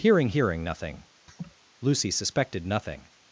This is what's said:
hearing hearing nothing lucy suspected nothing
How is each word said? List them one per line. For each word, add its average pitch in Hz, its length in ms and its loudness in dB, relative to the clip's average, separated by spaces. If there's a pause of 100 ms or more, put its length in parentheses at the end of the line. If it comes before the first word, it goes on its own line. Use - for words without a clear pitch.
hearing 180 280 6
hearing 95 360 0
nothing 82 400 -8 (760)
lucy 123 300 0
suspected 98 540 -4
nothing 92 420 -4 (240)